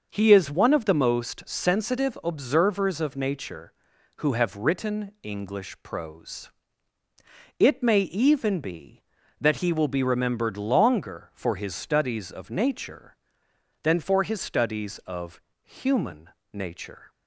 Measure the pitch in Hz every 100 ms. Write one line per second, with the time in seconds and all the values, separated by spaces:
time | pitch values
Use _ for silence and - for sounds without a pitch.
0 | _ - 220 202 143 147 240 294 214 156
1 | 127 120 117 - - - - 196 208 254
2 | 269 - 170 156 127 147 190 190 196 156
3 | 156 135 135 139 - 82 82 _ _ _
4 | _ - 151 117 117 101 120 180 214 208
5 | 202 _ 107 101 98 98 92 - - 95
6 | 82 80 87 - - _ _ _ _ _
7 | _ _ _ - - _ 240 247 240 208
8 | 190 190 269 294 214 185 104 85 69 57
9 | _ _ _ _ 151 147 175 156 147 135
10 | 127 123 127 117 113 104 104 135 226 240
11 | 110 85 - _ 123 95 101 - - 151
12 | 135 113 92 85 92 123 269 - - 76
13 | - _ _ _ _ _ _ _ 156 165
14 | - 190 180 214 - 139 117 107 104 -
15 | - 90 87 - _ _ _ - 262 262
16 | 113 78 82 _ _ 101 92 87 - 78
17 | - _